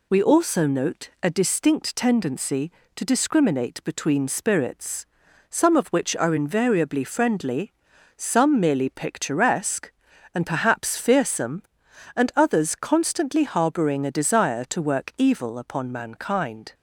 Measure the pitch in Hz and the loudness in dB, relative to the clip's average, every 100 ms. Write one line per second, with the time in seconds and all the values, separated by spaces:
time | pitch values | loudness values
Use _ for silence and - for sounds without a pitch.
0 | _ 196 220 311 330 190 151 135 147 - | _ 2 6 4 4 0 0 0 -2 -4
1 | - _ 180 160 185 - 302 311 - - | -18 _ -2 0 0 2 2 2 -2 -2
2 | 247 240 165 131 - 135 151 _ _ - | 0 0 0 -6 -4 -4 -4 _ _ -12
3 | 202 254 - 311 262 135 120 - - - | -2 -2 2 2 2 2 -2 -6 -8 -4
4 | 160 143 131 - - 196 120 - - - | 0 0 0 -2 0 0 0 -6 -10 -12
5 | - _ _ _ _ - 339 320 - 170 | -12 _ _ _ _ 0 2 2 2 -2
6 | - - 165 156 147 208 247 196 147 139 | -2 -2 0 0 0 0 2 2 0 -2
7 | 127 - 240 202 131 123 208 _ _ _ | -4 -2 0 0 -2 -4 -6 _ _ _
8 | _ _ - 233 285 277 170 135 135 - | _ _ 0 4 4 4 2 2 -2 -4
9 | - - - 143 240 156 - - - _ | -10 -8 -6 0 2 2 -2 -8 -10 _
10 | _ _ - 180 165 165 220 - - - | _ _ -10 -6 0 2 2 2 -2 -2
11 | - 269 233 - 120 165 _ _ _ - | 4 4 4 -4 -4 -6 _ _ _ -20
12 | - - 247 - 311 170 156 - - 320 | -10 -2 0 2 4 2 0 -4 0 0
13 | 330 - 285 311 277 175 160 165 151 139 | 0 -2 -2 -2 0 0 0 0 0 0
14 | 139 147 147 226 170 117 123 - 147 135 | -2 -2 0 2 2 -2 -6 -4 -2 -2
15 | - - 269 247 120 120 120 143 127 123 | -4 0 0 0 -4 -8 -6 -6 -6 -8
16 | 117 113 - 202 135 110 - _ | -10 -12 -4 -2 -2 -8 -18 _